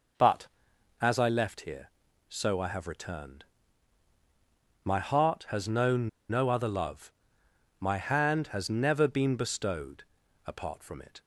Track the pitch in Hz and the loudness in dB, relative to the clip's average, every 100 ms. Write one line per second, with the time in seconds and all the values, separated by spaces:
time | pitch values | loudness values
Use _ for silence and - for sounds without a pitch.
0 | _ _ 123 - - _ _ _ _ _ | _ _ 4 4 -8 _ _ _ _ _
1 | 117 120 120 117 104 - - 69 - _ | 2 4 2 2 0 -4 -10 -10 -12 _
2 | _ _ _ - 107 95 90 95 85 78 | _ _ _ -4 -2 0 -2 -4 -8 -10
3 | - 85 69 69 - _ _ _ _ _ | -8 -10 -10 -18 -20 _ _ _ _ _
4 | _ _ _ _ _ _ _ _ 98 98 | _ _ _ _ _ _ _ _ -2 -2
5 | 92 143 156 170 - 107 101 113 123 123 | 2 4 4 0 -6 -4 -2 0 2 2
6 | 113 _ - 117 131 123 117 98 76 73 | -2 _ -4 0 0 0 0 -2 -4 -6
7 | - _ _ _ _ _ _ _ 92 98 | -20 _ _ _ _ _ _ _ -2 -2
8 | - 143 147 156 147 101 92 113 139 147 | 0 2 2 2 -2 -4 -2 0 2 4
9 | 147 135 135 123 120 - 104 82 67 69 | 2 4 2 2 -2 -2 -2 -4 -6 -14
10 | - _ _ _ - - 82 78 - 73 | -20 _ _ _ -12 -8 -8 -8 -12 -14
11 | - - | -14 -20